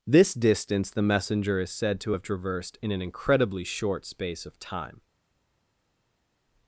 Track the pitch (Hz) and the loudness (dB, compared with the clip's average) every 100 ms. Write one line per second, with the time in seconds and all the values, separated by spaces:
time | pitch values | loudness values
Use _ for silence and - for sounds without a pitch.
0 | - 151 190 123 113 101 - 101 95 - | 6 6 6 4 4 4 2 -2 -2 0
1 | 104 104 - 107 101 95 90 - 107 98 | 2 2 0 -2 0 -2 -4 -4 -4 -2
2 | 113 98 - 95 95 90 - - 110 98 | -2 -4 -4 -6 -4 -6 -8 -8 -4 -4
3 | 90 - - 139 117 95 87 - 107 87 | -6 -6 0 2 2 -2 -8 -4 -2 -4
4 | - - 92 82 82 _ - 92 69 - | -8 -8 -8 -6 -12 _ -8 -8 -8 -14
5 | _ _ _ _ _ _ _ _ _ _ | _ _ _ _ _ _ _ _ _ _
6 | _ _ _ _ _ _ | _ _ _ _ _ _